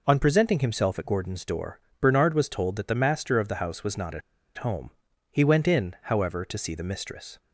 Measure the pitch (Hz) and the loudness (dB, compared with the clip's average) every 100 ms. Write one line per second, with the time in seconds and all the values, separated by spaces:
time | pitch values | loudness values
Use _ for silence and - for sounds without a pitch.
0 | - 143 151 170 226 175 123 - 95 87 | 4 4 6 4 4 2 0 2 0 0
1 | - 101 92 92 - 82 82 - _ _ | -2 -2 -2 -8 -4 -4 -6 -12 _ _
2 | 135 131 165 156 139 - 92 98 - 117 | 4 4 2 2 -2 -2 -2 -4 -4 0
3 | 135 156 - 120 104 98 87 82 104 101 | 0 0 0 0 0 -4 -4 -4 -6 -4
4 | 87 78 _ _ _ - 123 87 62 _ | -6 -8 _ _ _ -8 -4 -4 -8 _
5 | _ _ _ - 143 156 156 165 90 - | _ _ _ 2 4 4 4 2 0 -8
6 | - 107 90 87 92 104 - 80 87 98 | -2 0 0 -2 -6 -8 -8 -6 -6 -6
7 | - - - - _ | -8 -14 -16 -20 _